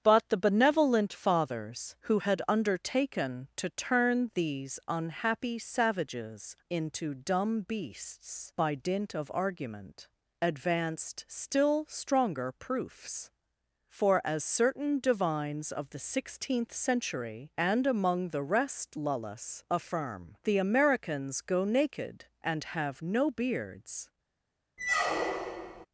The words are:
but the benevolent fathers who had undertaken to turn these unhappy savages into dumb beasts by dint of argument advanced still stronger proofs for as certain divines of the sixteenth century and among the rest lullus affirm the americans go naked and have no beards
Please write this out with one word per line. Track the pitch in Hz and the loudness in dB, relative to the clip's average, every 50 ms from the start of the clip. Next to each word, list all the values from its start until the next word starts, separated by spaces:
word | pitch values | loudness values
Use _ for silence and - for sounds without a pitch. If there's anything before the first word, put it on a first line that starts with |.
| _ | _
but | 220 214 226 - _ | 10 8 8 6 _
the | 226 | 0
benevolent | 185 180 208 196 214 247 294 302 320 302 269 240 220 208 190 - | 4 4 4 6 8 6 6 8 6 6 6 6 4 2 0 -4
fathers | - - 208 180 165 156 139 127 113 107 107 120 - - - - _ | 0 2 4 4 4 2 0 -2 -6 -6 -8 -10 -10 -12 -14 -14 _
who | - - 220 202 | 0 2 2 2
had | - 202 196 180 - | 4 2 0 2 2
undertaken | - 208 220 220 208 190 175 - - - 262 285 262 - 196 147 131 127 127 131 - _ | 0 2 2 2 2 0 -2 -4 -2 0 0 0 0 -2 -4 -2 -2 -4 -8 -10 -12 _
to | - - 180 | -6 -6 -6
turn | _ - - - 254 247 240 240 247 247 247 226 _ | _ -6 -4 0 2 4 4 4 2 2 0 0 _
these | 185 170 156 143 135 135 135 - - _ | -2 0 0 -2 -4 -6 -8 -10 -10 _
unhappy | - 165 165 165 165 156 - - 226 226 _ - 240 233 226 | -4 -2 -2 -2 -4 -6 -2 -2 -2 -2 _ -4 -6 -6 -6
savages | - - - - 233 226 208 185 156 - - 120 110 110 110 101 - - - _ _ _ | -8 -6 0 2 2 2 2 0 -4 -4 -4 -8 -8 -8 -10 -14 -14 -16 -18 _ _ _
into | 175 165 160 156 - - 170 151 139 | -4 -4 -4 -4 -6 -6 -6 -6 -6
dumb | 131 135 - 185 180 202 220 226 226 | -6 -2 0 0 2 2 0 -2 -2
beasts | 185 - 226 214 175 110 95 - - - - - - - - - - - _ | -4 -4 -6 -6 -6 -8 -8 -12 -14 -14 -14 -16 -16 -14 -12 -12 -14 -10 _
by | - 160 151 151 | 0 0 0 0
dint | 131 - 180 185 202 208 - - | -2 -2 -2 -2 -2 -2 -4 -4
of | 160 147 - | -6 -6 -4
argument | - 170 185 196 180 160 143 117 107 104 98 80 - - - _ _ _ _ _ _ _ | -2 -2 -2 -2 -4 -4 -8 -8 -8 -10 -12 -16 -16 -20 -20 _ _ _ _ _ _ _
advanced | 165 175 160 135 - 180 170 170 165 160 160 - - - - - - | 0 0 0 0 0 0 0 2 0 -2 -4 -6 -10 -12 -12 -14 -16
still | _ - - - - - 277 285 294 294 302 311 - | _ -14 -14 -10 0 2 4 4 4 4 0 -2 -6
stronger | - - - - 277 262 254 214 151 127 123 131 | -10 -12 -4 0 2 2 2 2 0 -4 -4 -6
proofs | - _ - - 254 254 175 - - - - - - - - - _ _ _ _ _ _ _ _ _ _ _ _ | -6 _ -6 -4 -2 -2 -2 -6 -10 -16 -14 -12 -12 -12 -14 -16 _ _ _ _ _ _ _ _ _ _ _ _
for | - - 214 196 190 175 - | -2 2 4 6 6 4 4
as | - 156 156 - | 0 -2 -2 -2
certain | - - - 233 254 - - 285 294 285 269 | -4 0 2 2 2 2 0 -2 0 0 2
divines | - 262 240 190 190 165 156 151 147 147 147 151 151 - | 2 2 2 4 2 0 2 0 -2 -2 -4 -6 -6 -6
of | - - 147 - | -6 -6 -8 -8
the | - - | -10 -12
sixteenth | - - - 262 - - - - - - 262 240 233 - | -10 -4 -4 -4 -4 -4 -12 -12 -4 -2 0 0 0 -2
century | - - - - 247 247 - - - 131 120 117 107 113 135 156 _ - | -6 -4 0 0 0 2 0 -2 -4 -4 -6 -6 -8 -10 -14 -10 _ 0
and | 170 185 208 240 254 | 0 2 2 2 2
among | 277 247 208 190 180 180 180 185 170 | 2 2 2 2 2 2 2 0 -2
the | - 143 | -2 -4
rest | 143 139 185 226 277 269 - - - _ - | 0 2 2 2 2 0 -4 -10 -12 _ -8
lullus | - 147 147 139 123 110 104 104 120 - - - - _ _ | -4 -2 -2 -2 -2 -4 -6 -10 -10 -12 -14 -14 -16 _ _
affirm | 175 170 - - - 165 147 127 107 95 87 78 92 _ _ | -2 -2 0 -4 -4 -4 -4 -4 -6 -10 -12 -16 -20 _ _
the | 220 208 196 | 2 2 2
americans | 190 196 220 262 294 285 262 - - - 151 139 139 135 135 - | 2 4 4 4 6 6 4 2 0 -4 -4 -2 -4 -4 -6 -8
go | - - 185 180 190 | -4 0 0 0 2
naked | 202 220 262 302 285 - - 117 120 113 - - _ _ _ | 2 2 2 2 2 -2 -6 -8 -8 -10 -14 -20 _ _ _
and | - 160 160 156 | -4 -2 -2 -2
have | - - - 170 151 143 131 - | -4 -4 -4 -2 -2 -2 -4 -6
no | 160 170 202 240 277 311 | -4 -2 0 2 2 0
beards | 240 - 240 254 226 135 107 95 95 - - - - - - _ _ _ _ _ _ _ _ _ _ _ _ _ _ - 988 - - 1077 - - - - - - - - - - - - - - - - - _ | 0 -2 -2 -2 -2 -2 -4 -6 -10 -16 -16 -14 -14 -14 -14 _ _ _ _ _ _ _ _ _ _ _ _ _ _ -10 -4 -2 0 0 0 0 0 0 -2 -2 -4 -6 -6 -8 -10 -10 -12 -12 -14 -16 -18 _